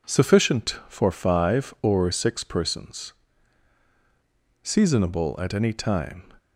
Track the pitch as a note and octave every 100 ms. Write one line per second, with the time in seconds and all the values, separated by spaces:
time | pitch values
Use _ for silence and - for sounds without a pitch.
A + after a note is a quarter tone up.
0 | - - C3 G3+ - C3 - - - -
1 | G2+ - F#2+ F2 E2+ B2 - - A2 G2
2 | F2+ - A#2 - - F2+ E2 - - -
3 | - _ _ _ _ _ _ _ _ _
4 | _ _ _ _ _ _ - - G3+ B2
5 | F2+ F2+ D#2+ - F#2 G2+ A2+ G#2+ - F#2+
6 | A#1+ F2+ - - _